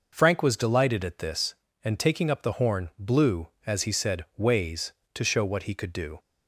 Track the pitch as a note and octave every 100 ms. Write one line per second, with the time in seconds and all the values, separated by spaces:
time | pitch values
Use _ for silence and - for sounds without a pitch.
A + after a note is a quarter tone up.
0 | _ - D#3+ F3 C#3+ A2+ A#2 B2 C3+ A2
1 | F2+ - E2 D#2 - - _ _ A2 A2
2 | D#3+ D#3 D#3+ C#3 A2+ - B2 G2 F2+ -
3 | G2+ C3 D3 F2 D#2+ _ - G2+ - G2
4 | G#2+ F2+ - - A2 A#2 E2 E2 - _
5 | _ - B2 A#2+ G2+ G2 G2 G2 F#2+ F2+
6 | D2+ D2+ _ _